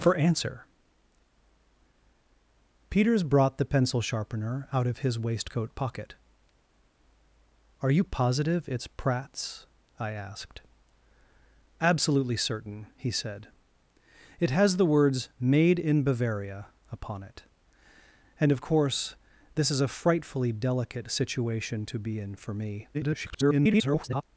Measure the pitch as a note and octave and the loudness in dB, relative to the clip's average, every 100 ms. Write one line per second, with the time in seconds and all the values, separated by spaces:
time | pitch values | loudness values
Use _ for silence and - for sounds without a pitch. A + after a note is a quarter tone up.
0 | - F3+ E3+ D#3+ - A#2+ - _ _ _ | 4 4 2 2 -2 -10 -20 _ _ _
1 | _ _ _ _ _ _ _ _ _ _ | _ _ _ _ _ _ _ _ _ _
2 | _ _ _ _ _ _ _ _ _ G3 | _ _ _ _ _ _ _ _ _ 2
3 | G#3+ A3+ D#3 C#3 C3+ - C3+ C#3 B2+ B2 | 4 2 4 4 4 0 0 2 2 0
4 | - A2+ G#2+ A2 A2 C3 C#3 C3+ B2 A#2+ | -2 -4 -4 -6 -4 -6 -2 -2 0 0
5 | C3 A#2 A#2 A2+ - A#2+ A2 - B2+ - | -2 -2 -2 -4 -4 -4 -6 -4 -6 -6
6 | - - _ _ _ _ _ _ _ _ | -14 -18 _ _ _ _ _ _ _ _
7 | _ _ _ _ _ _ _ _ C3+ D3+ | _ _ _ _ _ _ _ _ 2 2
8 | G3 - B2 B2+ D3 E3+ - B2+ - - | 0 0 0 2 0 -2 -4 -8 -8 -4
9 | C#3 B2 C3+ - - - - _ _ _ | -2 -2 -6 -12 -12 -14 -20 _ _ _
10 | A2 G#2+ G2 G2 - - - _ _ _ | -8 -8 -10 -14 -16 -20 -20 _ _ _
11 | _ _ _ _ _ _ _ _ E3 E3+ | _ _ _ _ _ _ _ _ 0 2
12 | - C#3 B2+ A2+ - A2 G#2+ G#2 G#2 _ | 2 0 0 -4 -4 -6 -8 -14 -16 _
13 | B2 - A2+ G2+ A2 _ _ _ _ _ | -6 -4 -8 -12 -16 _ _ _ _ _
14 | _ - - - E3+ D3 G3+ F3+ F3+ D3 | _ -20 -20 -4 0 4 4 4 4 6
15 | C#3+ C3 - _ B2 C#3+ E3 F3 D#3+ D3+ | 4 2 -6 _ 2 6 6 4 2 2
16 | C#3 A#2+ A#2+ G#2 G2 G2 - _ _ - | 2 0 0 -2 -6 -12 -16 _ _ -14
17 | - G2+ G2 - _ _ _ _ _ - | -10 -10 -12 -18 _ _ _ _ _ -20
18 | - _ _ _ D3 C3+ - D#3+ C#3+ - | -20 _ _ _ 2 2 2 2 2 -2
19 | - - _ _ _ - C#3 C#3 C#3 - | -8 -12 _ _ _ -2 0 0 0 2
20 | F3 E3+ - C3+ B2 G#2+ B2+ B2+ A#2 B2 | 2 2 -2 -2 -2 0 -2 -2 -4 -8
21 | A#2 - C3 - A#2 A2+ - A2 G#2+ A2+ | -8 -4 -2 -2 -2 -4 -4 -6 -6 -6
22 | G#2+ A2 G2+ G2 - G#2 G#2+ G#2 - D3 | -6 -6 -8 -10 -8 -6 -6 -8 -8 -6
23 | D3 D#3 - - C#3+ C#3+ D3 G#3 C3+ D#3 | -4 -4 -8 2 2 6 4 4 2 -2
24 | - C3 - | -2 -6 -6